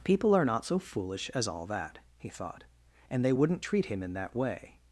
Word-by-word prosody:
"People 200 +3 +5
are 185 -6 +6
not 115 -3 +1
so 175 +2 +1
foolish 95 - -5
as 125 -4 +1
all 85 -4 -7
that," - - -6 0.2
he - - -11
thought, - - -10 0.4
"and 125 - -1
they 130 0 +4
wouldn't 150 +7 +3
treat 205 -2 +1
him 100 -4 -5
in 90 0 -7
that 95 +2 -7
way 125 - -3
125 Hz, 220 wpm, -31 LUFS, -, 0.4 s, are